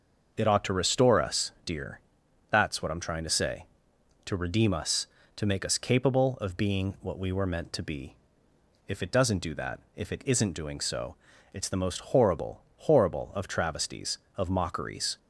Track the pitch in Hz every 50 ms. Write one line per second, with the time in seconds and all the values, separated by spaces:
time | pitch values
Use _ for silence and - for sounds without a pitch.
0 | _ _ _ _ _ _ _ - 110 107 104 101 - - 98 92 87 - - -
1 | 127 123 110 87 65 - - - - - _ _ _ - 85 73 67 53 - -
2 | _ _ _ _ _ _ _ _ _ _ - 107 98 - - - - 78 80 85
3 | - - 82 80 82 76 - - 87 67 60 - - _ _ _ _ _ _ _
4 | _ _ _ _ _ - 104 90 87 87 87 110 113 104 90 78 - - - -
5 | - _ _ _ _ _ _ - 110 104 98 92 - - - - - - 123 127
6 | - 139 123 131 131 135 123 - 107 98 90 - 110 101 98 95 95 98 92 -
7 | - 95 - 85 95 92 92 95 98 92 87 85 82 - - - 85 - 78 71
8 | 67 - - _ _ _ _ _ _ _ _ _ _ _ _ _ _ - 98 -
9 | 95 90 - 123 135 117 104 90 - 85 73 65 65 64 58 - _ _ _ -
10 | - - - - - 139 127 - 117 98 80 - 78 73 71 69 - - 69 60
11 | 60 64 - _ _ - - - _ _ - 98 - - - 95 92 92 - -
12 | - - - 139 117 98 82 67 67 55 55 - _ _ _ _ - - 156 131
13 | 101 85 76 71 60 - - 98 95 - - - 87 80 78 - - - - 50
14 | 50 - - - _ _ _ - 95 85 92 92 87 90 - - 71 55 50 50
15 | - - - _ _